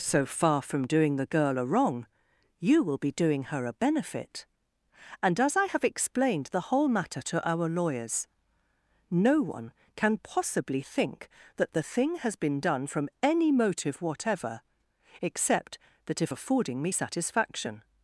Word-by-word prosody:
So 150 -4 +3
far 145 0 +2
from 135 -2 -2
doing 155 -1 +3
the 135 -1 -2
girl 145 -5 +2
a 125 - -1
wrong, 125 - +1 0.5
you 290 - +6
will 140 - -1
be 145 +1 -2
doing 150 -3 +1
her 135 -3 -4
a 120 - -6
benefit; 285 +5 -2 0.8
and 185 -3 +3
as 275 +3 +4
I 390 0 +4
have 320 -5 -3
explained 250 - +1
the 185 +6 -4
whole 285 +3 +4
matter 195 - -1
to 165 +5 -3
our 165 0 0
lawyers, 160 -10 -1 0.8
no 250 - +5
one 115 - -8 0.2
can 215 0 +2
possibly 170 - -2
think - - -3 0.3
that - - 0
the 160 -2 -1
thing 275 - 0
has 235 - -3
been 145 -3 -1
done 135 +2 0
from 150 -1 -3
any 315 +3 +4
motive 185 - +1
whatever 165 - -3 0.6
except - - 0 0.3
that 155 - -3
if 160 - 0
affording 135 - -1
me 175 +6 -2
satisfaction." 170 - -2
165 Hz, 155 wpm, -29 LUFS, -, 0.8 s, you